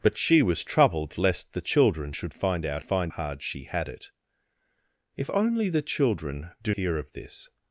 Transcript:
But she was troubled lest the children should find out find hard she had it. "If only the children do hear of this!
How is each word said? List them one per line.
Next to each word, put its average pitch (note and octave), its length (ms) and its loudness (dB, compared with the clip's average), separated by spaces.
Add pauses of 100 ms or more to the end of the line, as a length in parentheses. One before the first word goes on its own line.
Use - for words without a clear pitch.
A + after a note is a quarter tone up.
But - 160 2
she E3 240 4
was F2+ 220 2
troubled F2 540 2
lest F2+ 360 0
the F2+ 80 -4
children D#2+ 500 2
should D#2 260 -6
find F2+ 300 0
out D2 200 -4
find F2+ 300 -2
hard D2 340 -6
she - 240 -8
had E2 220 -4
it. - 220 -12 (1040)
"If D3 140 -4
only A3 400 0
the D#3+ 140 0
children E2 640 -2 (140)
do G#2 100 0
hear F2+ 260 0
of D2 160 -6
this! - 360 -12 (220)